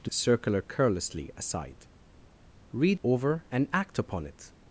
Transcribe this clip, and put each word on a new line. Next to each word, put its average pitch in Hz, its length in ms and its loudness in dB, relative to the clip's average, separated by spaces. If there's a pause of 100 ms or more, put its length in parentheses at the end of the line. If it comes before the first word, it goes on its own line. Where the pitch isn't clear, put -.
Do - 80 -6
circular 110 520 2
carelessly 90 760 -2
aside. - 500 -8 (840)
Read 180 300 2
over 131 480 2
and 131 200 2
act 190 280 0
upon 87 260 -4
it. - 280 -16 (180)